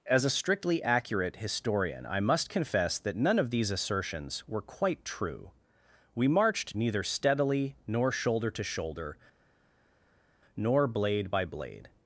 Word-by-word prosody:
As 130 +1 +5
a 140 - +4
strictly 175 +1 +1
accurate 115 -6 +1
historian 100 - -2
I 100 - -1
must 100 - +2
confess - - 0
that - - -4
none - - +3
of 120 - +1
these 115 -3 +1
assertions 90 - -3
were - - -4
quite - - -2
true. - - -6 0.6
We 125 +3 +3
marched 205 - +3
neither 110 -2 0
steadily, 140 +5 +1
nor 120 +4 +1
shoulder 115 -2 0
to - - -5
shoulder, 80 -2 -6 1.4
nor 135 +7 +3
blade 105 -3 -1
by 95 -1 +1
blade. 85 - -11
115 Hz, 140 wpm, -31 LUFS, 100-135 Hz, 1.4 s, As